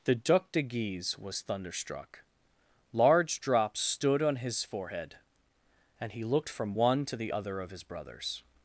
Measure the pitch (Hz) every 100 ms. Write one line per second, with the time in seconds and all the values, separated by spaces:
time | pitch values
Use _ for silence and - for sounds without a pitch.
0 | - 120 - 185 - 165 135 120 107 92
1 | 92 - 101 - - 98 90 - - 69
2 | 71 - _ _ _ _ _ _ _ 113
3 | 123 170 165 - - 120 107 - - -
4 | 143 143 151 131 123 113 - 104 90 95
5 | 80 - _ _ _ _ _ _ _ _
6 | 117 113 110 143 - - 107 101 120 135
7 | 139 117 110 107 101 95 90 92 - 85
8 | 73 60 - - _ _